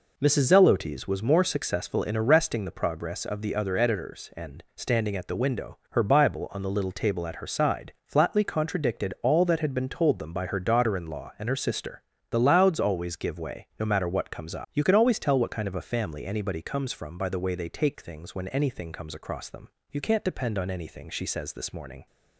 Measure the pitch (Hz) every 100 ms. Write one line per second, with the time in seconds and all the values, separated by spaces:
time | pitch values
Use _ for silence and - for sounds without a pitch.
0 | _ _ 143 147 127 190 175 95 80 69
1 | - 95 113 165 180 - - 90 - 107
2 | 92 110 110 160 - 113 95 - 87 80
3 | 82 87 - 104 104 - 98 95 120 101
4 | 69 - - - 80 71 - - - 117
5 | 107 98 - 92 135 110 58 - _ -
6 | 101 143 135 78 82 98 98 101 95 -
7 | 107 92 82 - - - 147 78 - _
8 | _ 147 170 208 208 156 156 170 139 -
9 | 98 - 123 160 180 165 151 127 131 -
10 | 160 104 80 92 92 98 98 120 120 95
11 | 80 73 65 - 110 131 - - - -
12 | _ _ _ 117 127 170 190 160 104 90
13 | 87 - 90 85 78 - - _ 107 101
14 | 87 90 - - 80 73 - - 151 202
15 | 247 - - 135 110 - 101 92 - 120
16 | 98 73 69 107 101 87 - 139 135 -
17 | 78 90 95 92 92 90 85 - 147 -
18 | - 78 85 95 92 139 143 - 82 -
19 | 78 78 - 76 - 55 - _ _ 143
20 | - 220 - - 123 101 92 92 80 71
21 | 80 - 90 82 73 - - 85 69 67
22 | - _ _